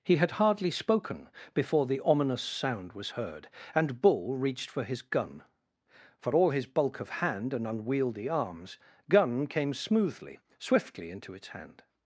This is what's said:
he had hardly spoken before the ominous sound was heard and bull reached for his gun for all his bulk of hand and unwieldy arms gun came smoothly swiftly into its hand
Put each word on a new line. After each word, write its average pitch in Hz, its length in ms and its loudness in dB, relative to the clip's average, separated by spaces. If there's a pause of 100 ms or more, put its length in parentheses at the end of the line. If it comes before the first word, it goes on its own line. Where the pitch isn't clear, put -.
he 180 120 6
had 160 160 2
hardly 208 400 2
spoken - 580 -2 (240)
before 147 320 2
the 131 180 -2
ominous 143 380 2
sound 104 520 -4
was 101 180 -8
heard 85 380 -8 (260)
and 139 260 0
bull 131 360 4
reached 131 340 -2
for 131 140 -4
his 123 180 -6
gun - 420 -4 (720)
for 127 180 -2
all 175 160 6
his 135 160 -2
bulk 139 340 0
of 104 80 -8
hand 127 460 -2
and 113 120 -4
unwieldy 113 600 -2
arms 98 500 -4 (300)
gun 147 380 4
came 143 260 -2
smoothly 185 680 -2 (200)
swiftly - 520 -2
into 95 240 -12
its - 140 -16
hand 78 340 -14 (240)